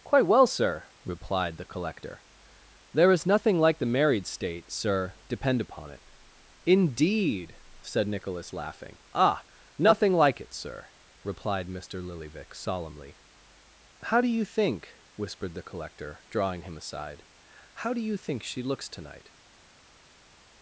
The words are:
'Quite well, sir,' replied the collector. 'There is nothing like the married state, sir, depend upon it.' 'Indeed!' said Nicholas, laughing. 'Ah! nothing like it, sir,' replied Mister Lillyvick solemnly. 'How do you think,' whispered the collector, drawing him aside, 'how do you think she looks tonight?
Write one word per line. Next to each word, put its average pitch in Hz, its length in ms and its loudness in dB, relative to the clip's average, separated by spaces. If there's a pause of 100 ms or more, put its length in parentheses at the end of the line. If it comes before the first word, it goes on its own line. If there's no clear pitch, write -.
'Quite 254 240 6
well, 240 200 8
sir,' 87 380 0 (180)
replied 87 540 -2
the 87 80 -10
collector. - 580 -8 (680)
'There 175 180 6
is 175 140 2
nothing 196 340 4
like 160 200 4
the 127 80 0
married 123 400 2
state, 87 440 -8
sir, 95 460 -2 (100)
depend 131 340 0
upon 76 300 -8
it.' - 220 -20 (520)
'Indeed!' 165 920 2 (240)
said 107 260 0
Nicholas, 95 460 -4
laughing. - 460 -10 (140)
'Ah! 175 320 2 (320)
nothing 185 360 4
like 147 280 4
it, - 120 -14
sir,' - 360 -12 (360)
replied 95 440 -4
Mister 92 320 -10
Lillyvick 78 540 -12
solemnly. 78 640 -8 (840)
'How 240 180 2
do 247 80 0
you 226 160 0
think,' 143 520 -2 (200)
whispered 92 400 -6
the 87 80 -10
collector, 76 640 -12
drawing 95 320 -2
him 82 140 -12
aside, 73 480 -12 (560)
'how 247 140 -4
do 233 80 -4
you 214 160 -2
think 127 240 -6
she - 200 -8
looks 135 280 -6
tonight? 78 400 -14 (1300)